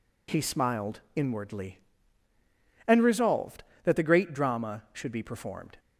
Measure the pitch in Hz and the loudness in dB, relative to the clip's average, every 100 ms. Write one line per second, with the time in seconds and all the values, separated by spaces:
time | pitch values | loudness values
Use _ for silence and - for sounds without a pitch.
0 | _ _ - 160 - 156 123 117 101 107 | _ _ -4 -4 -2 0 0 0 -6 -8
1 | _ - 135 110 101 104 95 - _ _ | _ -4 -2 -4 -8 -10 -10 -14 _ _
2 | _ _ _ _ _ _ _ _ - 233 | _ _ _ _ _ _ _ _ 4 6
3 | 240 220 226 147 - - - _ - 170 | 6 4 2 0 -2 -14 -20 _ 0 0
4 | 156 170 185 139 139 117 110 104 - - | 4 4 4 -4 -2 -2 -6 -10 -14 -12
5 | 139 113 - 117 104 92 87 - _ | -8 -8 -8 -10 -10 -12 -16 -20 _